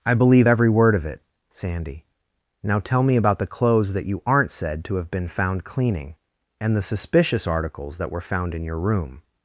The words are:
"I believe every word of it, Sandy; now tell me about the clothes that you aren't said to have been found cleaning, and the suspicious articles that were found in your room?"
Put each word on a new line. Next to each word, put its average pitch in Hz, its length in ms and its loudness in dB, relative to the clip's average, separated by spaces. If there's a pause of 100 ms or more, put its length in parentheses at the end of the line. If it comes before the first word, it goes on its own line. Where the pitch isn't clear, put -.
"I 120 80 2
believe 123 360 6
every 117 220 4
word 110 260 6
of 80 100 -2
it, 65 160 -10 (300)
Sandy; 82 540 -8 (580)
now 104 180 0
tell 127 220 0
me 131 140 4
about 104 220 2
the 98 80 -2
clothes 110 480 0
that 98 120 -4
you 98 200 -4
aren't 135 240 2
said 80 360 -6
to 98 100 -4
have 87 140 -6
been 90 180 -4
found 92 360 -4
cleaning, 87 520 -4 (440)
and 110 160 0
the 104 60 0
suspicious 117 640 0
articles 78 520 -6
that 85 120 -6
were 85 100 -6
found 90 340 -4
in 82 100 -8
your 82 140 -6
room?" 82 440 -4 (240)